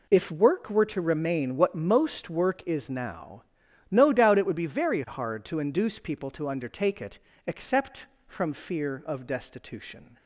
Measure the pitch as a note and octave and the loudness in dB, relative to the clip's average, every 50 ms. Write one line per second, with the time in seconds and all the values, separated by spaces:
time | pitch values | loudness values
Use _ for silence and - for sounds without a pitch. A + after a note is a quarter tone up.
0 | _ _ G3+ F#3 - - E3+ D3+ G3+ C4 F#4 F4+ - - G3+ G#3+ G#3+ G#3+ - G3 | _ _ 4 4 4 0 0 4 4 4 4 4 -4 -2 2 2 2 2 0 -2
1 | E3+ D#3+ D#3+ D#3 D#3+ E3 F3 D#3+ C#3 B2+ B2+ C3 F3 - - E3 D#3+ F3 G#3+ C4 | 0 0 0 0 0 0 0 0 0 -2 4 2 2 2 2 -4 2 4 4 4
2 | D#4+ D4 - - - - E3 E3 F3+ F#3 F3+ - - F3 E3 D3 A#2+ - C3 B2+ | 4 2 -4 -10 -10 -6 -2 0 0 0 0 -2 -6 -4 -4 -4 -4 -6 -6 -6
3 | B2 A2 E2+ E2 C#2+ - - - _ _ _ _ _ _ _ _ _ _ F#3 A3 | -6 -6 -8 -12 -14 -16 -18 -20 _ _ _ _ _ _ _ _ _ _ 6 6
4 | C#4 D4+ C4 B3 A#3 G#3+ G#3 G3 F#3+ F#3 E3 D#3+ E3+ D3+ C3+ B3 E4+ E4 B3+ D#3 | 6 6 8 6 6 6 6 4 2 0 -2 -2 -4 -4 -2 -2 -2 0 -2 -2
5 | B2 - - - B2 A2+ A2 A2 G#2+ - E3 D#3 C3+ C#3+ C3+ F3 G#3+ A3+ - - | -4 -6 -6 -6 -4 -4 -4 -6 -8 -6 -6 -4 -4 -2 0 0 0 0 -4 -6
6 | - - D3 - C#3 C3+ - - D3+ C#3 C3+ C3+ A#2+ A2+ - - G3+ G3+ G3 - | -8 -8 -6 -6 -6 -10 -8 -6 -6 -4 -4 -6 -8 -10 -6 -2 -2 -2 -2 -4
7 | - G2+ - - _ _ _ _ _ - - - - - B3+ C4+ C4+ - - - | -12 -12 -12 -16 _ _ _ _ _ -10 -8 -8 -6 0 0 0 0 -2 -16 -20
8 | - _ _ _ _ _ - - F#3 D#3 C#3+ - - - F3+ D#3 D3 C#3+ C3+ C3+ | -20 _ _ _ _ _ -6 -4 -4 -4 -4 -8 -8 -6 -4 -2 -2 -2 -4 -6
9 | - - D3+ C3 B2+ B2 C3+ B2 - - - B2+ - - A#2+ G#2 - - - - | -6 -8 -8 -8 -6 -6 -6 -6 -6 -12 -16 -16 -14 -12 -14 -12 -12 -14 -16 -18
10 | - - - _ _ | -20 -20 -20 _ _